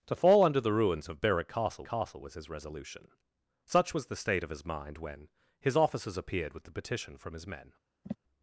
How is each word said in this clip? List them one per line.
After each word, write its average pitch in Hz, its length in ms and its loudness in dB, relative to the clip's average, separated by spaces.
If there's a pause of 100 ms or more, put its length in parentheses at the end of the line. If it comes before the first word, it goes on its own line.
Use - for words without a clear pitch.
To - 80 -2
fall 196 280 8
under 147 160 4
the 113 140 2
ruins 95 340 2
of 78 140 -10
Berwick 90 260 2
Castle 104 380 -4
Castle 90 380 -6
was 71 140 -14
his 78 160 -12
resolution. 76 580 -12 (580)
Such - 300 2
was 151 120 -4
the 104 100 -8
state 92 280 -2
of 78 60 -10
his 76 160 -10
mind 76 320 -8
when 76 300 -12 (320)
his 131 160 0
officers 123 420 0
appeared 85 340 -4
with - 120 -14
the - 80 -18
petition - 440 -8
from 82 180 -12
his 82 120 -14
men. 69 260 -14 (720)